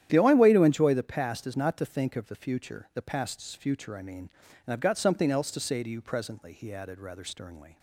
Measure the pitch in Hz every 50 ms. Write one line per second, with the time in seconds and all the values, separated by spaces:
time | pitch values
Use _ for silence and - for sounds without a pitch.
0 | _ _ 147 160 202 262 294 254 226 214 220 196 170 151 139 - 156 143 135 127
1 | 120 - - 151 135 120 117 - - 131 120 135 139 160 - - 151 - - 143
2 | 135 127 - 120 104 _ 104 _ - 131 127 127 - - 113 107 - _ _ 120
3 | - - - 139 127 - - - - - - - - 139 139 - - - 107 95
4 | 95 95 92 90 90 90 _ _ _ _ - _ _ - 120 113 131 185 220 -
5 | - 196 180 - 175 143 135 139 151 - - 151 - - 139 120 120 113 113 113
6 | - - - 120 107 - 110 107 - 87 - _ - 107 101 95 95 95 92 95
7 | 98 92 90 92 90 - - - 101 90 85 78 73 78 80 _